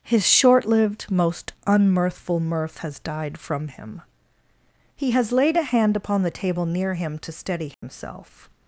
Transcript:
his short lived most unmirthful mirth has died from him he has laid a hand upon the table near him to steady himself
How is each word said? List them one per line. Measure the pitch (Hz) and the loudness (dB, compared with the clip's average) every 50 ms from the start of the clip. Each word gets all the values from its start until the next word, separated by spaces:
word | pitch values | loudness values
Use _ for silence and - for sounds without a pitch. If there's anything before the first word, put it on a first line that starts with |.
| _ | _
his | - 240 214 185 | 2 0 2 4
short | - - - - 254 254 254 - | 4 4 6 6 6 6 6 4
lived | 214 220 220 220 208 208 - - - | 4 2 4 4 2 0 -6 -6 -2
most | 196 180 175 170 170 - - - - _ _ | 0 2 2 2 0 -4 -12 -16 -16 _ _
unmirthful | - 202 208 202 196 185 180 175 180 180 - - - 175 165 | 2 4 4 4 4 4 4 2 0 -2 -6 -4 -2 -2 0
mirth | 165 160 170 160 156 160 - | 0 -2 -2 -2 -4 -4 -6
has | - - 151 143 - | -8 -8 -8 -8 -8
died | _ 165 156 156 156 147 151 | _ -8 -6 -6 -6 -6 -8
from | - - - 151 143 151 | -12 -6 -6 -4 -4 -4
him | 151 - - - 110 - 165 - _ _ _ _ _ _ _ _ _ _ _ _ _ _ _ _ _ _ | -8 -10 -12 -14 -14 -14 -14 -16 _ _ _ _ _ _ _ _ _ _ _ _ _ _ _ _ _ _
he | - 277 262 | -4 -2 0
has | 226 254 233 208 240 | 2 0 0 2 2
laid | 254 269 311 294 | 2 2 4 2
a | 349 311 | 0 0
hand | 262 - 233 220 214 208 | 2 2 2 2 2 2
upon | 202 - - 208 196 | 0 -2 0 0 0
the | 185 175 | 0 0
table | - - - 180 175 175 175 | -2 -2 -4 -2 -2 -2 -2
near | 165 170 180 190 190 185 | -2 -2 -2 -2 -2 -2
him | 165 180 156 151 156 | -4 -4 -4 -6 -8
to | - - 156 | -10 -12 -14
steady | - - - 180 160 160 | -10 -6 -6 -4 -4 -4
himself | 143 - _ - - - - - - - 185 180 - _ - - - _ _ _ | -8 -10 _ -16 -16 -12 -12 -12 -12 -12 -14 -16 -20 _ -20 -20 -20 _ _ _